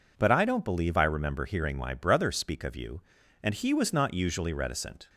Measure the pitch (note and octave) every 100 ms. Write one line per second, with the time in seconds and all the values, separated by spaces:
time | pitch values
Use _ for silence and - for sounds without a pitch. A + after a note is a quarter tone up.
0 | _ _ G#2 C3 A3 - - F2 E2+ E2+
1 | D#2 D#2 D2 C#2+ C2+ F#2+ D#2 C2+ B1+ B1+
2 | E2+ C#3+ E3+ - - - C2+ B1 A1+ D#2+
3 | _ _ _ _ G#2+ G#2+ B3 D4 B3 D#3
4 | C#3 F2+ F2+ E2+ E2+ C#2+ C2 C2 - -
5 | -